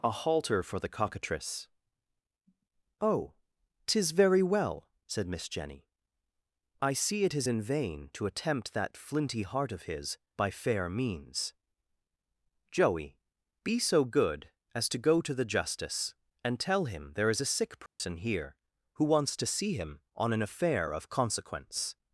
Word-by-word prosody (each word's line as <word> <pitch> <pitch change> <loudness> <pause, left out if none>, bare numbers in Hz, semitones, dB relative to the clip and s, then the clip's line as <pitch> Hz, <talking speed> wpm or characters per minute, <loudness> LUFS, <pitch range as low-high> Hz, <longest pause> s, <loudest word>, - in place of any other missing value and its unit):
a 115 - +5
halter 160 +8 +2
for - - -5
the - - -4
cockatrice!" - - -3 1.3
"Oh! - - +1 0.5
'tis 205 -7 +4
very 190 +2 +7
well," 195 +1 +1 0.2
said - - -3
Miss 90 -2 -5
Jenny; 70 -1 -8 0.9
"I 135 0 +3
see 205 +9 +2
it 185 -5 +3
is 140 -3 +1
in 120 -3 +1
vain 105 - -2
to - - -3
attempt - - -2
that - - -3
flinty 140 -6 -2
heart 130 +5 -2
of 95 - -8
his 70 - -5 0.2
by - - +2
fair 90 -3 -1
means. 95 - -2 1.2
Joey, 75 -4 +2 0.4
be 225 +2 +1
so 150 - +5
good 115 - +1 0.2
as 115 -2 +2
to 130 - -1
go 155 +6 +6
to 150 -4 -3
the 130 -1 0
justice, 105 - -1 0.3
and 120 0 0
tell 190 -1 +2
him 75 - -9
there 110 +5 +3
is 110 +5 +2
a 140 - +3
sick 225 -1 -1
person 85 -3 -7
here, 110 +3 -3 0.4
who 155 - +2
wants 150 -4 +4
to 120 - -2
see 200 - +1
him 75 - -7 0.2
on 115 0 +1
an 110 -1 +2
affair 105 - +1
of 75 - -7
consequence." - - -1
125 Hz, 155 wpm, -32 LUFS, -, 1.3 s, very